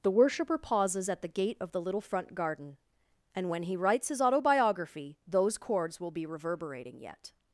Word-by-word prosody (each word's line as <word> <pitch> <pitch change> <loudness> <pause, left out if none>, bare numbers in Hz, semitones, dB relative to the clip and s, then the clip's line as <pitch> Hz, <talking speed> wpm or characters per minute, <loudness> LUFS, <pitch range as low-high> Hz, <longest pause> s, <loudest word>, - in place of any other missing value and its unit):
The 195 - +4
worshipper 285 - +5
pauses 195 -7 0
at 190 - -3
the 175 - -6
gate 195 +5 -2
of 175 - -7
the 185 - -3
little 185 +4 -3
front 190 -2 -5
garden, 155 -5 -5 0.6
and 185 -2 -3
when 170 0 -3
he 185 +2 -3
writes 200 +9 +2
his 285 -3 -1
autobiography 215 - +3
those 195 +4 +2
chords 170 -8 -2
will 175 -1 -6
be 165 -1 -6
reverberating 160 -6 -7
yet. - - -15
185 Hz, 185 wpm, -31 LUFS, 165-215 Hz, 0.6 s, worshipper